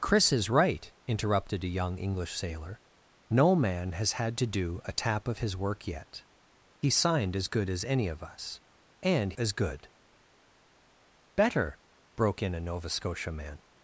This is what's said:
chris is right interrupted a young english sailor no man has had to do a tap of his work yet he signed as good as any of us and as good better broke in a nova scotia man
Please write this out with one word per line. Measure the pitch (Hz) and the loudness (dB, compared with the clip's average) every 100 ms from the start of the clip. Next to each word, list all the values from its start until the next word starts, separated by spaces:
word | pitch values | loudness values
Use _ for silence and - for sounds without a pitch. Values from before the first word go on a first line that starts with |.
chris | - 208 - | 4 6 6
is | 131 95 | 4 4
right | 127 175 85 - _ - | 4 4 0 -8 _ -4
interrupted | 110 107 101 - 95 | -2 2 2 2 -4
a | 92 | -2
young | 90 90 92 | -2 -2 -2
english | 98 95 87 | -2 -2 -4
sailor | - 87 80 78 107 _ _ _ _ _ | -4 -6 -6 -10 -12 _ _ _ _ _
no | 117 160 | 4 6
man | 185 107 90 92 | 6 2 0 -4
has | 85 107 | -2 -2
had | - 117 117 | -2 -4 -2
to | 120 | -2
do | 98 87 87 | 0 -2 -4
a | - | -6
tap | - 120 107 - | -4 -2 -2 -2
of | 110 | -4
his | 110 | -4
work | 92 98 104 - | -2 -4 -4 -6
yet | 71 - - - _ _ _ _ _ | -8 -12 -20 -20 _ _ _ _ _
he | 143 | 0
signed | - 170 160 95 | 2 4 2 2
as | 92 95 | -2 0
good | 113 95 | 0 0
as | 92 | -2
any | 117 135 98 | 0 0 0
of | 80 | -4
us | - - - - _ _ _ _ | -12 -12 -12 -14 _ _ _ _
and | 185 160 101 92 | 0 2 0 0
as | 113 | -2
good | - 90 71 - _ _ _ _ _ _ _ _ _ _ _ _ _ _ | 0 -2 -2 -14 _ _ _ _ _ _ _ _ _ _ _ _ _ _
better | - 220 156 82 - _ _ _ | 2 2 4 -2 -6 _ _ _
broke | - 107 - | 2 2 2
in | 98 | -2
a | 85 | -2
nova | 85 87 82 | -4 -4 -4
scotia | - - - - | -4 -4 -4 -6
man | 80 73 76 _ _ | -6 -10 -14 _ _